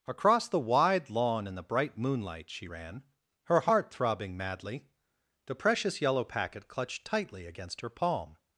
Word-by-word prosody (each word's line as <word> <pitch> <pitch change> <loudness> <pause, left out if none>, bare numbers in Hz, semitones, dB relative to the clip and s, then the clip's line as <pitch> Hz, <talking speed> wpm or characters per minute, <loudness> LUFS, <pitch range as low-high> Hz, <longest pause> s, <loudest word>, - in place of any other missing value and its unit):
Across 230 +3 +4
the 180 - +2
wide 165 - +4
lawn 115 -1 0
in 95 - -9
the 90 - -9
bright 135 - -1
moonlight 110 - -4
she - - -9
ran, 85 +8 -12 0.4
her 170 -1 +6
heart 215 -1 +3
throbbing 105 -6 -2
madly, 95 0 -7 0.6
the - - -6
precious 205 -5 +2
yellow 130 -3 +2
packet - - -5
clutched - - -6
tightly 175 - -4
against 85 +1 -10
her 120 - -7
palm. 110 - -3
120 Hz, 160 wpm, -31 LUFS, -, 0.6 s, her